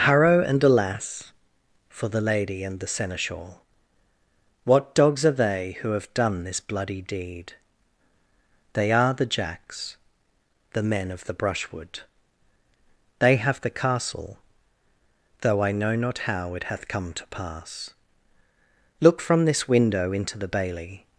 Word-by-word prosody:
Harrow 155 +5 +7
and 140 -5 +1
alas 120 -9 +3 0.6
for 115 - -6
the 110 +1 -2
lady 100 -3 -1
and 95 -1 -8
the 95 - -9
seneschal! 95 -6 -5 1.0
What 140 +2 +4
dogs 145 -2 +5
are 155 -4 +4
they 95 -6 -1
who 110 - -2
have 105 -3 -4
done 110 -8 0
this 95 +1 -4
bloody 100 -2 -6
deed?" 90 -3 -10 1.2
"They 105 0 +1
are 120 +3 +5
the 135 0 -1
Jacks, - - -5 0.8
the 110 - -1
men 100 -4 -2
of 90 -1 -12
the - - -7
brushwood. - - -5 1.2
They 125 +2 +7
have 135 +2 0
the - - -2
castle, 125 -2 -3 1.0
though 100 -1 +2
I 100 0 +2
know 105 +2 -1
not 120 +1 -3
how 90 0 -4
it 90 - -6
hath - - -8
come 90 -4 -6
to - - -9
pass. 80 -4 -10 1.1
Look 165 0 +7
from 165 +1 +3
this 155 -3 +2
window 105 -7 +3
into 100 +2 -4
the 100 -2 -6
bailey." 90 -1 -6
105 Hz, 140 wpm, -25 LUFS, 95-130 Hz, 1.2 s, Harrow